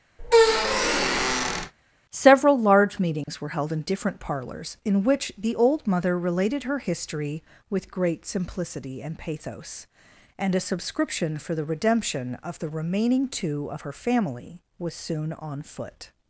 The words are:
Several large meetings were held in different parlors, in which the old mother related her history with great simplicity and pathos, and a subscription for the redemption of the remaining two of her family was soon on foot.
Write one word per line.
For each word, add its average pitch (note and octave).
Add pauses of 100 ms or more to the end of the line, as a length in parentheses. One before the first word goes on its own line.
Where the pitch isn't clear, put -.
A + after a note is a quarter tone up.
(2000)
Several C#4
large G3+
meetings D#3
were D3
held D3+
in D#3
different -
parlors, C#3
in G3
which C#4
the G#3+
old C4+
mother F3+
related F#3
her B3
history D3+ (240)
with G3
great F3
simplicity D3
and D3+
pathos, C#3 (520)
and F#3
a F#3
subscription F3
for E3
the D3+
redemption D#3
of -
the D#3+
remaining G#3
two D3
of D3
her C#3
family E3+ (180)
was E3+
soon D#3
on D3
foot. - (180)